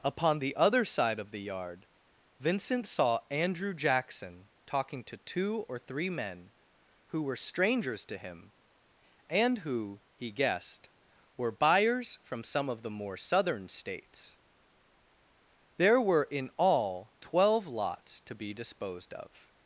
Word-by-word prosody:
Upon 155 Hz, +2 st, +2 dB
the 135 Hz, 0 st, -2 dB
other 250 Hz, +4 st, +6 dB
side 115 Hz, -, +2 dB
of 105 Hz, -1 st, -9 dB
the 105 Hz, -1 st, -9 dB
yard 95 Hz, -2 st, -8 dB, 0.5 s
Vincent 200 Hz, -, +1 dB
saw 115 Hz, -, +3 dB
Andrew 180 Hz, +6 st, -1 dB
Jackson 130 Hz, -, -1 dB, 0.2 s
talking 135 Hz, -2 st, -3 dB
to -, -, -13 dB
two 205 Hz, +4 st, -2 dB
or 125 Hz, -, -6 dB
three 140 Hz, +8 st, -4 dB
men 95 Hz, -, -7 dB, 0.5 s
who 160 Hz, -, -3 dB
were 135 Hz, -4 st, -3 dB
strangers 185 Hz, -, +1 dB
to -, -, -8 dB
him, 90 Hz, -2 st, -15 dB, 0.8 s
and 235 Hz, +8 st, +3 dB
who, 115 Hz, -, -5 dB
he 120 Hz, -2 st, -8 dB
guessed, 105 Hz, -, -1 dB, 0.5 s
were 120 Hz, -2 st, -1 dB
buyers 220 Hz, -, +4 dB
from 120 Hz, -3 st, -8 dB
some 140 Hz, +4 st, 0 dB
of 120 Hz, -3 st, -5 dB
the 115 Hz, -2 st, -7 dB
more 100 Hz, -3 st, -8 dB
southern 175 Hz, -, +1 dB
States -, -, -7 dB, 1.4 s
There 220 Hz, +9 st, +7 dB
were 175 Hz, -, +4 dB
in 135 Hz, -3 st, -3 dB
all 100 Hz, -, +2 dB
twelve 200 Hz, +4 st, +4 dB
lots 115 Hz, -6 st, -5 dB
to -, -, -12 dB
be 105 Hz, -1 st, -9 dB
disposed 95 Hz, -6 st, -6 dB
of. -, -, -16 dB
140 Hz, 135 wpm, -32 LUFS, -, 1.4 s, There